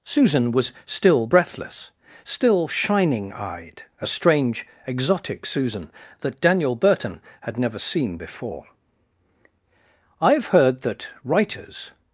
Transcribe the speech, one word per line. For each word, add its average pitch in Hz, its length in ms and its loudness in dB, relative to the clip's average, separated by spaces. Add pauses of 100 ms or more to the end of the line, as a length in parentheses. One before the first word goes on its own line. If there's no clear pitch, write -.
Susan 139 480 2
was 120 220 0 (120)
still 139 420 2
breathless, - 640 -2 (320)
still 196 440 2
shining 143 680 0
eyed 95 500 -10 (180)
a 127 60 -6
strange, 143 580 0 (200)
exotic 131 580 -2
Susan, 110 460 -4 (300)
that - 200 -6
Daniel 170 360 2
Burton 120 440 0 (220)
had 113 160 -8
never 113 220 -2
seen 113 360 -2
before. 85 520 -10 (1500)
"I've 233 300 2
heard 131 340 4
that - 260 -6 (140)
writers 131 680 -4 (200)